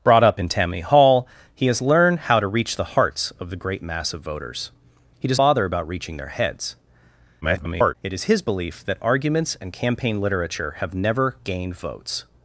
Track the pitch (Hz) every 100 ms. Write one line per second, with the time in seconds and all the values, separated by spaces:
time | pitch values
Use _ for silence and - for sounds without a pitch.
0 | 127 113 110 98 90 - 87 90 85 143
1 | 135 127 127 - _ _ 131 120 127 160
2 | 175 175 - 117 101 113 110 - 87 -
3 | 92 - - - 90 92 95 98 85 82
4 | 80 82 78 76 64 - - _ _ _
5 | _ _ 131 127 139 143 95 87 80 90
6 | - 76 71 - 98 - - - _ _
7 | _ _ _ _ 78 - 85 82 98 -
8 | 95 92 - 214 - 95 85 - - 95
9 | 113 135 147 156 160 - 95 - 123 120
10 | 123 104 101 95 85 - 78 - 90 92
11 | 104 117 131 - - 90 90 87 76 55
12 | - - - _